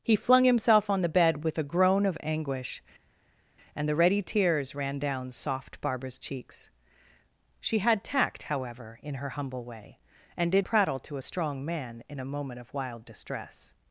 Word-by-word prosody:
He 225 - +5
flung 255 +4 +5
himself 220 -4 +6
on 195 -2 +2
the 170 - +1
bed 165 -3 +3
with 160 0 -1
a - - +1
groan 185 +6 +3
of 190 -4 0
anguish, 150 -5 -4 0.9
and 150 0 -3
the 150 - 0
ready 185 +4 +4
tears 165 - +1
ran 140 0 -3
down 130 -3 -3
soft 135 +1 +1
Barbara's 130 -2 -3
cheeks. 130 -3 -6 0.9
She 220 - +1
had 220 0 +2
tact, 275 -2 +1
however, 120 -5 -6
in 150 -2 -7
her 135 +1 -6
humble 130 -4 -6
way, 115 -3 -14 0.4
and 170 +1 0
did 195 -1 +4
prattle 195 -10 +2
to 140 +3 -8
a - - -6
strong 145 -1 -2
man 130 -8 -6
in 145 -1 -10
a 130 - -6
moment 135 -2 -6
of 120 +2 -16
wild 130 -5 -5
distress. - - -5
145 Hz, 175 wpm, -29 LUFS, 130-185 Hz, 0.9 s, himself